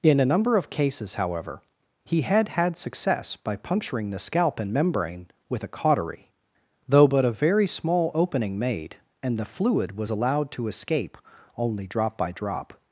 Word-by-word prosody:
In 150 -3 +7
a 135 - +5
number 215 - +3
of 190 - -2
cases, 135 -8 -1
however, 90 -4 -4 0.4
he 165 -1 +1
had 210 - +3
had 175 -1 0
success 175 - 0
by 105 - -5
puncturing 120 - -3
the 100 - -5
scalp 170 - +1
and 105 -1 -4
membrane 90 - -1 0.2
with - - -4
a - - -5
cautery, - - -1 0.6
though 145 +2 +9
but 135 -2 +3
a 120 - +2
very 175 - +3
small 170 -1 +1
opening 135 - 0
made 110 -9 -3 0.3
and 125 -3 -2
the 110 - -2
fluid 190 - -1
was 110 0 -4
allowed 130 +6 0
to 120 -3 -4
escape 105 - -2 0.4
only 110 -5 -3
drop 110 +2 -1
by 90 -3 -2
drop. 100 +2 -7
130 Hz, 170 wpm, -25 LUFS, 105-165 Hz, 0.6 s, though